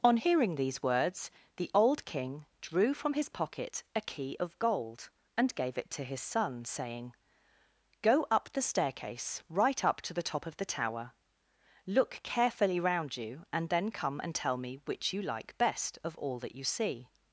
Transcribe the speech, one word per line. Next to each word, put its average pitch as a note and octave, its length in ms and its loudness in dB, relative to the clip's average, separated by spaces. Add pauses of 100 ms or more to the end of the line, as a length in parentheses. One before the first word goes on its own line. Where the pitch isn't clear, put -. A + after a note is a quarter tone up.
On A#3+ 140 8
hearing B3 400 4
these C3+ 260 -2
words C3 480 0 (280)
the E3+ 180 -4
old A#3+ 300 6
king C#3 420 -6 (140)
drew G3+ 340 2
from D4 200 -2
his C#4+ 140 -2
pocket - 540 -6 (140)
a G#3+ 40 2
key - 380 -6
of F3 220 -4
gold, C3 500 -2 (260)
and B3+ 200 2
gave B2+ 200 -2
it - 140 -4
to - 140 -6
his C3 160 -6
son, C3 440 -2
saying: A#2+ 520 -8 (840)
'Go C4+ 300 6
up - 220 2
the C4+ 100 0
staircase, - 880 -2
right G#3+ 360 2
up E3 180 2
to - 120 -8
the E3+ 80 -2
top - 240 -4
of D#3+ 100 -10
the - 140 -6
tower. A#2 440 -4 (680)
Look - 380 2
carefully A3 560 2
round F3 380 0
you, B2 260 -8 (100)
and E3 180 -2
then F3+ 200 2
come D3 300 -2
and D#3+ 160 -6
tell B2+ 200 0
me B2+ 280 -6
which - 280 -4
you G3 80 -4
like A#2+ 380 -6
best - 460 0
of E3 120 -4
all B2+ 220 -4
that A#2+ 160 -8
you C3 80 -10
see. C3 480 -4 (220)